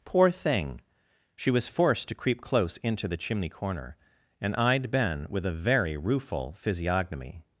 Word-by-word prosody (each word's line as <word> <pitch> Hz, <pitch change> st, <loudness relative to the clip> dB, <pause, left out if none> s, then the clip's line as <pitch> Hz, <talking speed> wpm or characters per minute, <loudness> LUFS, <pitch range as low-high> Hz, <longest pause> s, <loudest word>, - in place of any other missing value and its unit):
Poor 185 Hz, 0 st, +6 dB
thing! 110 Hz, -, -1 dB, 0.5 s
she 130 Hz, -, +1 dB
was 125 Hz, -2 st, +2 dB
forced 175 Hz, 0 st, +2 dB
to -, -, -6 dB
creep 120 Hz, -1 st, -1 dB
close 105 Hz, -9 st, +1 dB
into 110 Hz, -3 st, -2 dB
the 85 Hz, -2 st, -3 dB
chimney 90 Hz, 0 st, -3 dB
corner, 85 Hz, -9 st, -7 dB, 0.4 s
and 100 Hz, +1 st, -2 dB
eyed 125 Hz, +2 st, +3 dB
Ben 90 Hz, -, 0 dB
with 100 Hz, -1 st, -3 dB
a 95 Hz, -, 0 dB
very 85 Hz, -, +2 dB
rueful 95 Hz, -, -2 dB
physiognomy. 90 Hz, -5 st, -3 dB
100 Hz, 160 wpm, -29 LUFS, 85-125 Hz, 0.5 s, Poor